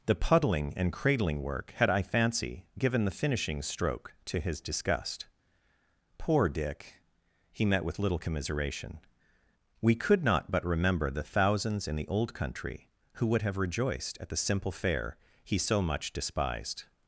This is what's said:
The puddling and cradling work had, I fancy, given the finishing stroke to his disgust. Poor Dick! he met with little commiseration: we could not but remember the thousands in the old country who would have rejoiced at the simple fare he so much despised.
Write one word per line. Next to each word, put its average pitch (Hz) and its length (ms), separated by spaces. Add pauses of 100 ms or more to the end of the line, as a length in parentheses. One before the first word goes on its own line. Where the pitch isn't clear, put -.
The 107 80
puddling 90 600
and 87 160
cradling 90 520
work 69 340
had, 110 140
I 98 100
fancy, 117 640 (140)
given 123 260
the 98 60
finishing 104 500
stroke - 540 (100)
to - 140
his 78 200
disgust. - 680 (920)
Poor 139 320
Dick! 73 520 (500)
he - 140
met 95 200
with 82 140
little 95 180
commiseration: 73 840 (800)
we 113 140
could 180 300
not 107 260
but 90 160
remember 85 460
the 71 100
thousands 104 640
in 78 100
the 78 100
old 110 260
country - 560 (260)
who 117 120
would 110 160
have 98 140
rejoiced 95 600
at - 120
the - 80
simple 98 340
fare 67 460 (260)
he - 140
so 104 240
much 78 320
despised. 64 720 (220)